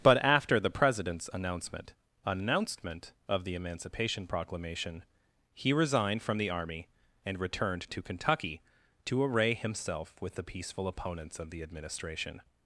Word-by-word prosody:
But 130 -2 +12
after 145 +1 +7
the - - +1
President's 100 - +3
announcement 90 -2 -5 0.3
announcement 95 - 0 0.2
of 95 -2 +1
the 90 - -3
Emancipation 90 +4 -3
Proclamation, 85 -1 -4 0.5
he 135 - +3
resigned 135 -9 +4
from 110 -2 0
the 105 - +2
army 85 -1 -4 0.4
and 95 -1 -3
returned 90 -1 -1
to 115 -5 -5
Kentucky 95 - 0 0.4
to 130 +2 +3
array 115 -4 +5
himself 110 -2 -4
with - - -6
the - - -5
peaceful 95 +1 -6
opponents 85 -3 -6
of 80 -1 -8
the 85 - -9
Administration. 80 0 -6
95 Hz, 140 wpm, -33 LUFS, 85-115 Hz, 0.5 s, But